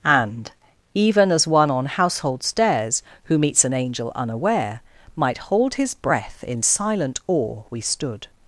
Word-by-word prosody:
"And, 115 -6 +2 0.4
even 205 -2 +4
as 160 -2 +5
one 155 -2 +4
on 130 -1 -1
household 150 -5 -1
stairs, 165 - +1 0.2
Who 160 - +2
meets 150 -2 +5
an 130 0 -2
angel 125 -2 -4
unaware, 120 - -2 0.3
Might - - -1
hold 245 +7 0
his 275 -2 -1
breath; - - -3
in 120 -2 -7
silent 185 - +2
awe 115 - -2
We 115 -1 -9
stood." 115 -1 -4
145 Hz, 150 wpm, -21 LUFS, 120-190 Hz, 0.4 s, as